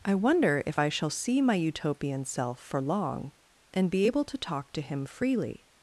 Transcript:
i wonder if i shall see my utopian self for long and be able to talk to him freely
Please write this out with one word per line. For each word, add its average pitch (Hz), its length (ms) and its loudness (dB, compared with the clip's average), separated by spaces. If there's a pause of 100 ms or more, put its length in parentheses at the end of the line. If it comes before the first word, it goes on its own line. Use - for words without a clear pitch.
i 196 120 2
wonder 202 500 4
if 151 160 0
i 147 100 4
shall 151 220 -2
see 262 300 0
my 247 140 4
utopian 147 720 -2
self 123 360 -4
for 143 200 -4
long 143 520 -4 (400)
and 185 180 2
be 190 160 2
able 254 220 2
to - 140 -8
talk 143 340 -8
to 156 100 -4
him 139 240 -6
freely 220 600 -2 (160)